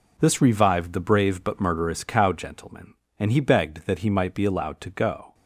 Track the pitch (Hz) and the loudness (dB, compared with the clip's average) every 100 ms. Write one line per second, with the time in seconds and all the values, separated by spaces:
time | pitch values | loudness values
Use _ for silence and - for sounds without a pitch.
0 | _ _ 160 - 123 104 101 87 87 85 | _ _ 0 4 4 6 4 2 -4 -8
1 | 85 104 98 90 - - 92 82 82 80 | 2 2 2 -2 -6 -4 -2 -2 -4 -6
2 | - 117 98 85 - - - 107 - _ | -2 2 2 0 -10 -14 -20 -20 -20 _
3 | _ _ 107 135 135 120 78 82 - 95 | _ _ 0 0 4 2 2 -8 -6 -2
4 | 107 98 92 - 101 92 76 73 - - | 0 0 -2 -2 -2 -2 -6 -10 -14 -4
5 | 107 - - _ | -4 -4 -16 _